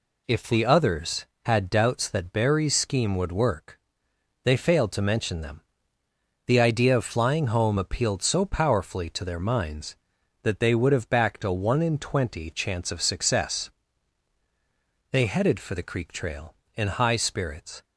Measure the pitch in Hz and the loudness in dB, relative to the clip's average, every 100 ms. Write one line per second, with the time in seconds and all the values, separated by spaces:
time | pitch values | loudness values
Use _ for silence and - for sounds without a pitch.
0 | _ _ - 113 - 113 110 156 135 80 | _ _ -4 -4 2 0 4 4 4 0
1 | 80 - - _ - 110 92 107 117 135 | -4 -8 -10 _ 0 0 2 2 2 0
2 | - 104 87 107 123 156 156 - - 135 | -4 -4 -4 -2 0 2 0 -2 -2 -2
3 | 110 92 87 90 120 76 - - _ _ | 0 0 -2 0 0 -2 -12 -20 _ _
4 | _ _ _ _ - 131 - 170 110 - | _ _ _ _ 0 2 4 2 2 0
5 | 101 110 - 87 71 76 _ _ _ _ | 0 0 -2 -6 -8 -12 _ _ _ _
6 | _ _ _ _ - 123 117 113 123 123 | _ _ _ _ 2 4 4 4 4 4
7 | - 120 120 156 139 117 110 101 95 - | 0 0 0 0 0 2 2 0 -2 -2
8 | 117 98 - 170 196 - 156 107 - 95 | -2 -2 -2 0 0 0 2 2 0 -6
9 | 82 - 87 85 98 123 80 78 - - | -6 -6 -6 -4 -2 -2 -2 -8 -12 -16
10 | _ _ _ _ 110 98 117 117 131 139 | _ _ _ _ -4 0 2 4 4 2
11 | - 123 110 - 104 92 101 139 165 147 | 2 2 2 0 -4 -2 0 2 0 -2
12 | - 143 123 - 78 - - 90 - 85 | -2 -2 -2 -4 -10 -8 -6 -4 -6 -4
13 | - 90 - 117 76 - - _ _ _ | -4 -2 0 0 -2 -6 -8 _ _ _
14 | _ _ _ _ _ _ _ _ _ _ | _ _ _ _ _ _ _ _ _ _
15 | _ 135 113 175 196 104 - 90 - - | _ 0 2 2 2 0 -4 -8 -6 -8
16 | 85 - 90 73 78 _ _ - 101 90 | -8 -8 -8 -8 -14 _ _ -4 -4 0
17 | 120 117 - - 85 73 - - _ | 0 2 -2 -4 -6 -8 -16 -18 _